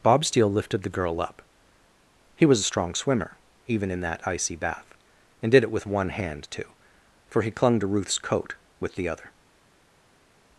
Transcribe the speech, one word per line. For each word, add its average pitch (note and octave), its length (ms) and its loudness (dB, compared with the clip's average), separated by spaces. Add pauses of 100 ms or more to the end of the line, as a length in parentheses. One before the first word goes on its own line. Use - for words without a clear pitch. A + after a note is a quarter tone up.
Bob C3 220 6
Steele G#2+ 260 4
lifted G#2+ 300 -2
the G2 80 -6
girl F2 320 -4
up - 220 -6 (920)
he E3 100 4
was C3+ 140 6
a - 100 -2
strong F2 240 -2
swimmer - 460 -2 (260)
even G2+ 240 -2
in F2+ 120 -4
that E2 260 -6
icy F2 280 -4
bath E2 380 -8 (480)
and A2+ 100 0
did B2+ 120 8
it A2 80 -4
with G#2+ 140 -4
one G2 240 -2
hand, D#2 400 -8
too, - 220 -12 (560)
for A2+ 140 0
he G#2+ 100 -2
clung A#2+ 280 4
to G2 60 -2
Ruth's G2 320 -2
coat - 380 -4 (240)
with F2+ 160 -6
the F2+ 120 -4
other. - 260 -10 (1300)